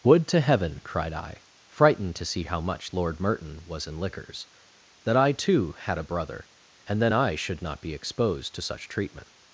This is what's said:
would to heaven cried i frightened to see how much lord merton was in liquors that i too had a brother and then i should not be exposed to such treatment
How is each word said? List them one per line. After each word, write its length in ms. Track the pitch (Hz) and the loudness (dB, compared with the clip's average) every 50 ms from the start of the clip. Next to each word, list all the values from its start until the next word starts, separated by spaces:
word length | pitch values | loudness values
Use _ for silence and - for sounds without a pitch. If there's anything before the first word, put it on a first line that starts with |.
| - | 10
would 220 | 117 151 175 156 - | 8 8 8 8 4
to 100 | - 170 | 2 2
heaven 420 | 123 143 139 104 92 80 73 71 - | 4 4 4 4 2 -2 -4 -6 -12
cried 300 | - - 82 78 80 80 | -4 -4 -2 -2 -2 -6
i 300 | 82 85 - 80 - _ _ _ _ _ | -8 -8 -10 -14 -16 _ _ _ _ _
frightened 480 | _ - - 151 151 135 - 101 90 80 | _ 2 6 6 6 6 4 -2 -6 -4
to 100 | - 85 | -6 -6
see 180 | - - 92 82 | -4 -4 -4 -4
how 160 | - 87 82 | -2 -4 -2
much 320 | 82 92 82 - - - | -2 -4 -4 -4 -8 -6
lord 280 | - 92 87 82 78 73 | -2 -2 0 -2 -2 0
merton 420 | 92 101 110 - 82 76 76 80 80 | 0 0 0 0 -4 -12 -14 -14 -12
was 180 | 80 82 80 - | -10 -10 -8 -8
in 140 | 80 78 80 | -8 -6 -6
liquors 480 | 92 95 - - - - - - - - _ - - _ _ _ _ _ _ _ _ | -6 -6 -6 -10 -14 -14 -16 -16 -16 -18 _ -20 -20 _ _ _ _ _ _ _ _
that 120 | 113 117 | 2 4
i 160 | 127 135 143 | 4 4 4
too 440 | 139 - - - 190 139 95 78 - | 2 0 2 4 4 4 2 0 -6
had 220 | - - - 90 82 | -8 -4 -4 -4 -4
a 40 | 80 | -4
brother 440 | - 85 85 80 71 65 - - _ _ _ _ _ _ _ _ | -4 -4 -4 -4 -4 -8 -12 -14 _ _ _ _ _ _ _ _
and 120 | - 104 107 | -4 0 2
then 140 | 117 113 | 2 4
i 240 | 107 117 139 107 80 | 4 2 2 0 -2
should 260 | 76 - - 90 78 | -4 -4 -6 -6 -6
not 200 | - 82 73 - | -6 -8 -8 -8
be 120 | - 82 76 | -8 -8 -8
exposed 600 | 69 - - - - 120 107 85 67 - - - | -8 -10 -10 -2 0 0 0 0 -2 -6 -10 -10
to 80 | - | -8
such 260 | - - - - - | -8 -8 -10 -10 -12
treatment 400 | - - - 101 - - - - - _ _ _ _ | -8 -6 -6 -6 -6 -8 -16 -20 -20 _ _ _ _